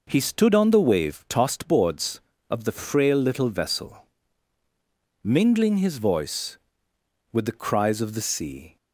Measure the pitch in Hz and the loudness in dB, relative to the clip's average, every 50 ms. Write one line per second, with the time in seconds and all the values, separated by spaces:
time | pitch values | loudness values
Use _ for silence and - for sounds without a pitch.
0 | _ - - 143 127 - - - 208 233 196 208 214 220 214 214 180 127 104 90 | _ -2 -2 -2 -2 -2 0 2 4 4 4 4 4 4 4 4 6 4 4 4
1 | 80 76 76 - _ _ - 120 123 127 - - - - 165 123 92 85 78 - | 2 -2 -6 -8 _ _ 0 0 0 0 -2 -10 -4 0 2 2 2 2 -2 -4
2 | - - - - _ _ _ _ _ _ - 117 107 110 - - - - - 143 | -8 -10 -10 -12 _ _ _ _ _ _ -8 -4 -4 -6 -6 -6 -10 -2 0 0
3 | 139 139 139 143 131 127 123 - 131 123 98 90 80 - - - - - - - | 2 2 2 2 0 -2 -2 -2 -4 -2 -2 -4 -4 -4 -6 -8 -8 -12 -18 -20
4 | _ _ _ _ _ _ _ _ _ _ _ _ _ _ _ _ _ _ _ _ | _ _ _ _ _ _ _ _ _ _ _ _ _ _ _ _ _ _ _ _
5 | _ _ _ _ - 101 120 156 214 240 233 214 220 214 208 196 190 190 151 123 | _ _ _ _ -2 0 2 4 4 4 4 4 2 0 2 0 0 -2 -2 -2
6 | 107 104 87 78 73 71 - - - - - _ _ _ _ _ _ _ _ _ | 0 0 0 0 -2 -6 -8 -10 -10 -12 -14 _ _ _ _ _ _ _ _ _
7 | _ _ _ _ _ _ - 113 110 117 - _ - - - 104 104 107 110 107 | _ _ _ _ _ _ -4 -2 -2 -2 -8 _ -4 -2 0 0 2 0 0 -2
8 | 113 107 110 113 - - - - 85 73 67 69 78 85 _ _ _ _ | -6 -6 -6 -8 -6 -6 -6 -6 -6 -8 -10 -12 -16 -20 _ _ _ _